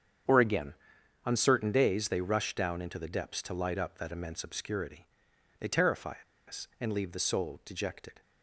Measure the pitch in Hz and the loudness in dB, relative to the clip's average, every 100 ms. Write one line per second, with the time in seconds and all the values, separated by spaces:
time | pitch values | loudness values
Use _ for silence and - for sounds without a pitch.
0 | _ _ - 131 113 98 71 - - - | _ _ 6 8 8 2 -2 -12 -20 -20
1 | _ _ 123 120 - 123 107 127 123 98 | _ _ -2 2 6 6 4 4 4 2
2 | 104 92 92 107 - - 92 87 87 87 | -2 -2 0 0 0 -2 -2 -2 -6 -6
3 | 80 92 - - - 90 90 90 87 - | -6 -6 -6 -8 -6 -4 -2 -2 -4 -6
4 | 85 87 85 85 82 - - 104 76 80 | -8 -6 -8 -8 -10 -10 -6 -4 -4 -10
5 | - _ _ _ _ _ 107 - 180 - | -20 _ _ _ _ _ -2 2 2 0
6 | - - - _ - - - _ 117 101 | -6 -12 -18 _ -16 -14 -14 _ -2 -2
7 | 95 90 - 104 85 71 - 92 98 - | -4 -4 -2 0 -2 -8 -12 -4 -4 -6
8 | - - _ _ | -18 -20 _ _